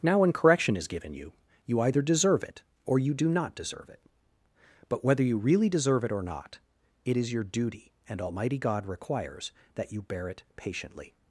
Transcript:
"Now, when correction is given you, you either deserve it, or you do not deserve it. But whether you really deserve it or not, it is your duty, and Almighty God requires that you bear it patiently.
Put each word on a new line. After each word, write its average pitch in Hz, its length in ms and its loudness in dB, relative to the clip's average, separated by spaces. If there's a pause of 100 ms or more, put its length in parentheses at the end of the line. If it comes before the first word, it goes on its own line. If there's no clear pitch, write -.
"Now, 180 160 4
when 185 140 6
correction 160 420 6
is 85 120 -6
given 80 260 -8
you, 69 200 -12 (320)
you 117 140 0
either 127 220 2
deserve 160 420 2
it, - 200 -14 (220)
or 131 140 2
you 135 140 0
do 147 160 0
not 165 260 -2
deserve - 340 -12
it. - 120 -20 (880)
But - 160 -4
whether 131 180 4
you 120 140 2
really 175 320 4
deserve 135 340 2
it 110 80 -4
or 101 120 -4
not, 82 360 -10 (460)
it 127 100 0
is 120 160 0
your 117 120 -2
duty, 110 500 -4 (160)
and 98 120 -6
Almighty 104 360 -2
God 107 280 -2
requires 92 680 -8 (240)
that - 160 -6
you 104 100 -6
bear 92 260 -8
it 95 160 -12 (120)
patiently. - 600 -12 (160)